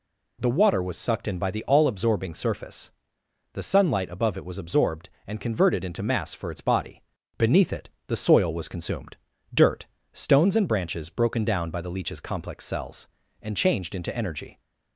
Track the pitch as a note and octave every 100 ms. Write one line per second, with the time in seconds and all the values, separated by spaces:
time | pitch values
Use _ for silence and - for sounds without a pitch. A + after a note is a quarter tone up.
0 | _ _ _ _ B2 C3+ G#3 G2+ F2+ F2
1 | - A2+ - F#2 F#2+ G#2 - C#3+ D3 G2
2 | A2+ G2+ F#2 - A#2 G#2+ - - - _
3 | _ _ _ _ _ - - G3 F#3 G#2
4 | F#2+ F2+ A2+ F2 D#2+ F2+ E2+ D3 G2+ D#2+
5 | - _ - G#2+ A#2+ A2 F#3 G2+ F2+ F2
6 | G#2 A#2+ D2+ - F2+ D#2+ - A2+ - -
7 | _ _ _ _ A2+ E3 F#3 D2+ - _
8 | - A#2 - C#3+ F2 D#2+ D#2+ F2+ - D#2
9 | - - _ _ _ A#2+ B2+ - - _
10 | _ - - C#3 F#3 G3 E3 G#2+ F2 E2+
11 | D#2 - A#2 A#2 G#2+ F#2+ E2 E2+ F2 F#2
12 | F2 E2 - F#2 E2 D#2 - D#2+ C2 -
13 | - _ _ _ G#2+ G#2 F#3 A#2 F2+ F#2
14 | E2 A#2+ G2+ D2+ C2+ - _ _ _